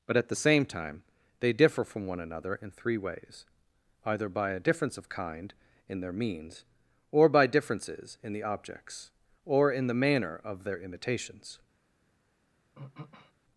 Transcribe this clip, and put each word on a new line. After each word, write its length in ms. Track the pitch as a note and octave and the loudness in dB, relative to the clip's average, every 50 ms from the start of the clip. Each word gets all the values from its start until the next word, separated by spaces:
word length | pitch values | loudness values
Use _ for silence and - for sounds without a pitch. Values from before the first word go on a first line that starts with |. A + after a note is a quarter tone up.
| _ | _
But 120 | - A2+ | 2 2
at 120 | A#2+ A#2 - | 2 2 2
the 60 | A#2 | -4
same 300 | - - D3+ D3+ D3 C3+ | 2 4 4 6 6 4
time 380 | - - F2 D#2+ D2+ D2 F#2+ _ _ _ _ _ _ _ _ | 0 -4 -8 -8 -8 -10 -14 _ _ _ _ _ _ _ _
they 140 | - A#2+ A2+ | 0 0 6
differ 300 | A2 D3+ D3+ - - A#2 | 6 6 6 6 0 -4
from 240 | - - A2 G2 | -4 -4 -6 -4
one 120 | F#2 F2+ F2 | -4 -4 -6
another 360 | E2+ E2 E2 D#2+ D#2 F#2 G2+ | -6 -8 -8 -8 -6 -6 -6
in 160 | - G#2+ G2+ | -6 -8 -16
three 260 | - - - A#2+ A#2 | -16 -4 -2 -2 0
ways, 480 | G#2+ F#2+ F#2 E2 - - - - - - _ _ _ _ _ _ _ _ _ _ _ _ | 0 -2 -6 -8 -8 -14 -18 -20 -20 -20 _ _ _ _ _ _ _ _ _ _ _ _
either 240 | A2 G#2+ G#2 G#2+ G2+ | -2 -2 -2 -2 -4
by 220 | F2+ G#2 G2+ G2 | -2 -2 -2 -2
a 80 | F#2+ F#2 | -2 0
difference 380 | F2+ D#3+ E3 - D#3 B2 - | 0 0 0 0 -2 -6 -6
of 120 | - F2+ _ | -10 -14 _
kind 440 | - - F#2 E2+ D#2+ D#2+ F2+ G2+ - _ _ _ _ _ _ | -8 -6 -6 -6 -8 -10 -12 -14 -16 _ _ _ _ _ _
in 140 | - G2 F#2+ | -8 -8 -6
their 120 | F2+ F2+ F2 | -6 -6 -4
means, 520 | G2+ A#2+ A2+ F#2 D#2 D#2 E2 - - _ _ _ _ _ _ _ _ _ _ | -4 -2 -4 -4 -6 -10 -16 -18 -20 _ _ _ _ _ _ _ _ _ _
or 180 | - D3+ D#3 D#3+ | 6 6 6 8
by 180 | C#3 D3 C3+ | 8 6 6
differences 720 | B2 A#2+ D3 C#3+ - A#2 F#2+ - - D#2 - - - - _ - | 6 4 2 2 2 -4 -4 -4 -10 -12 -12 -14 -18 -20 _ -10
in 100 | A2+ G#2 | -8 -8
the 100 | G#2+ G#2+ | -6 -4
objects, 680 | G#2+ G#2 - - - - - _ - - - - - _ _ _ _ _ _ _ | -4 -6 -6 -8 -14 -14 -14 _ -16 -16 -16 -16 -20 _ _ _ _ _ _ _
or 280 | F3 C#3+ C#3 C#3+ C#3+ | 2 4 4 6 4
in 160 | B2 C3+ C3 | 2 0 0
the 60 | B2 A#2 | 0 2
manner 460 | B2 C3+ C#3+ C#3+ C3 G2+ D#2+ E2 - - | 2 4 4 4 2 2 -2 -6 -8 -10
of 200 | G#2+ G2+ F#2 F#2 | -10 -10 -6 -6
their 160 | G#2 F#2+ F2 | -6 -6 -6
imitations. 840 | F#2 F#2 - - - B2 B2 G#2+ - - A2 G#2 - - - - _ _ _ _ _ _ _ _ _ _ _ _ _ _ _ _ _ _ _ _ _ _ _ D3+ C#3 C3+ _ D3+ D#3 - - - - _ _ _ _ _ _ | -8 -12 -12 -8 -4 -4 -4 -4 -4 -10 -14 -18 -18 -20 -20 -20 _ _ _ _ _ _ _ _ _ _ _ _ _ _ _ _ _ _ _ _ _ _ _ -20 -20 -18 _ -18 -20 -20 -20 -20 -20 _ _ _ _ _ _